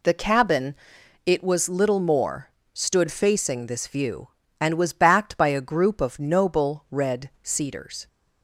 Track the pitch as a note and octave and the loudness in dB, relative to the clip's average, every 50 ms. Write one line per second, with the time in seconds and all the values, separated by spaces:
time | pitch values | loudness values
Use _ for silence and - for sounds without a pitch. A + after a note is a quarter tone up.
0 | - F3 E3+ - - G#3 G#3+ A#3 B3 F#3 D#3+ C3 C3 C#3 C#3 _ - - - - | 0 0 -2 0 -2 0 2 2 4 2 0 -2 -2 -6 -10 _ -20 -20 -20 -20
1 | - _ _ _ _ F3+ F3+ - - F#3 F3+ E3+ - F3 F3+ F3+ G3+ G#3+ G#3 G3 | -20 _ _ _ _ 0 0 0 2 0 0 0 0 -2 0 2 2 2 2 0
2 | F3+ E3+ D3+ C3+ A2 D#2+ C2+ - - _ _ _ _ _ _ - - - - F#3 | 2 2 2 2 2 -2 -4 -8 -12 _ _ _ _ _ _ -8 -6 0 2 2
3 | E3+ D#3 - - G3+ G3+ G#3+ G3 - - C3+ A#2+ B2 A#2 B2 A#2+ - - - C#3 | 2 2 0 0 0 2 2 0 -2 -4 -6 -6 -6 -6 -6 -8 -8 -6 -4 -4
4 | C#3 A#2+ F#2 - - _ _ _ _ _ _ _ D3+ D#3+ E3 D#3+ F3 D#3+ - _ | -4 -4 -4 -8 -12 _ _ _ _ _ _ _ -2 -2 2 0 0 -2 2 _
5 | F#3 E3 F3+ G#3 G#3+ _ - - E3 D3 C#3+ C#3 C3 - D#3 D#3+ F3+ G#3+ G#3+ - | 6 6 6 6 2 _ 0 0 2 2 2 -2 -4 -4 0 2 2 2 2 0
6 | D3 A#2+ - - D3 C#3+ E3 F#3 G3 F#3 - D#3+ C#3+ C#3 D3+ D3+ _ _ C3+ C#3 | -4 -4 -4 -6 -4 0 2 2 2 2 0 0 0 0 -4 -8 _ _ -4 -2
7 | C#3 C3 B2 B2+ C3+ - _ _ _ - - - D3+ C#3 - D2+ - - - - | 0 0 -2 -4 -8 -18 _ _ _ -6 -4 -4 -4 -6 -6 -12 -14 -14 -14 -14
8 | - _ _ _ _ _ _ _ | -16 _ _ _ _ _ _ _